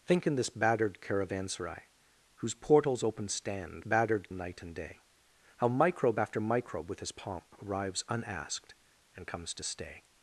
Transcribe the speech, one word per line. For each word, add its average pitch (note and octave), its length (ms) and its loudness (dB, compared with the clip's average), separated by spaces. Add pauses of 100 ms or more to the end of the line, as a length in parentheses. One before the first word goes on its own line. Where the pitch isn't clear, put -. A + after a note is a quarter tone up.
Think F3+ 220 2
in D3+ 80 4
this B2 140 0
battered A2 520 2
Caravanserai, F#2+ 800 -2 (540)
Whose A#2 180 -4
Portals D3 500 6
open G#2+ 240 -2
stand F2+ 580 -6
battered G#2+ 520 2
Night F2+ 300 -8
and E2+ 140 -12
Day, D#2+ 240 -10 (580)
How A#2+ 100 2
Microbe B2+ 520 4
after G#2+ 200 0
Microbe G#2+ 500 -2
with F#2 100 -6
his - 120 -8
Pomp F2 340 -8 (200)
Arrives G2 460 -4
unasked, G#2 640 -6 (420)
and F2+ 120 -14
comes E2+ 260 -8
to F#2 100 -10
stay. - 400 -10 (180)